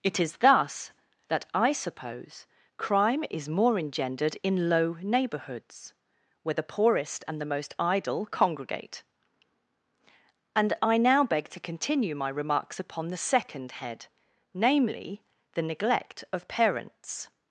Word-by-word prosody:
It 195 -1 +1
is 165 -2 0
thus 270 +2 +5 0.4
that - - -1
I - - +4
suppose - - -8 0.3
crime 215 +9 +2
is 150 -2 -6
more 215 +9 +3
engendered 145 -2 -2
in 185 -3 +1
low 165 0 +2
neighbourhoods, 190 - -3 0.5
where 155 -1 -2
the 155 - -1
poorest 205 -4 +1
and 155 -1 -6
the 150 - -4
most 145 0 -4
idle 195 +3 0
congregate: 155 - -2 1.5
and 210 -1 +3
I 225 +1 +4
now 255 +5 +6
beg 155 - -1
to 180 - -13
continue 180 - -1
my 135 -1 -2
remarks 145 +4 -2
upon 165 -3 -6
the 180 +1 -6
second 145 - -1
head, 120 -3 -9 0.5
namely, 225 -2 +1 0.3
the 165 - -1
neglect 180 +9 -1
of - - -5
parents. - - -1
175 Hz, 130 wpm, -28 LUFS, 150-220 Hz, 1.5 s, now